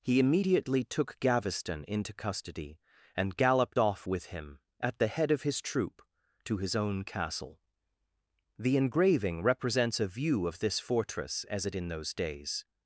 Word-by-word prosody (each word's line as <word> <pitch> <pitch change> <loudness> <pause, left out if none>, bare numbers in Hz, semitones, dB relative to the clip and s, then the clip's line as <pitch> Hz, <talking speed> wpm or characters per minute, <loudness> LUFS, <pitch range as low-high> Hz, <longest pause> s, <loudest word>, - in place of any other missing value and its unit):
He 125 +1 +4
immediately 135 -2 +4
took 150 +4 -3
Gaveston 100 - 0
into 105 +4 -4
custody, 85 -7 -7 0.4
and 95 0 -1
galloped 130 -1 +4
off 105 -4 +2
with 95 -1 -3
him 75 -5 -11 0.2
at - - -3
the - - +4
head 155 +6 0
of 150 -3 +3
his 145 -3 0
troop - - -3 0.4
to 110 - -1
his 95 0 -2
own 105 -3 -1
castle. - - -5 1.0
The 125 +5 +3
engraving 135 - +3
represents 125 -1 +2
a 110 - +1
view 110 - 0
of 85 +1 -6
this 110 -3 +1
fortress 115 -3 -2
as 100 -1 -2
it 100 -1 -4
in 90 -2 -4
those 80 -2 -5
days. 70 -2 -4
105 Hz, 160 wpm, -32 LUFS, 90-130 Hz, 1.0 s, He